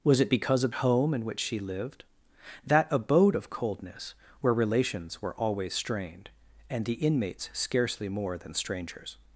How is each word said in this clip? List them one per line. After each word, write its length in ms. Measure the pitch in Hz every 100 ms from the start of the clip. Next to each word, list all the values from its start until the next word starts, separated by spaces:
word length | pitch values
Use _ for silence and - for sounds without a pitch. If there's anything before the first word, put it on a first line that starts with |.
Was 160 | 151 131
it 100 | 139
because 340 | 123 - 131
of 80 | 123
home 420 | - 127 123 147
in 120 | 135
which 140 | 113 -
she 200 | - 107
lived; 440 | 98 92 127 - - _ _ _ - -
that 220 | 135 151 156
abode 440 | 139 107 151 202
of 140 | 113 -
coldness 640 | - 113 95 90 - - - - -
where 120 | 127
relations 680 | 117 110 113 123 95 85 -
were 140 | 92
always 380 | - 110 101 92
strained 560 | - - 107 90 82 - _ - - -
and 160 | 127
the 80 | 110
inmates 560 | 117 151 147 98 - -
scarcely 540 | - - 127 120 - 101
more 300 | 101 98 87
than 160 | 90
strangers? 640 | 80 - 92 85 - - - _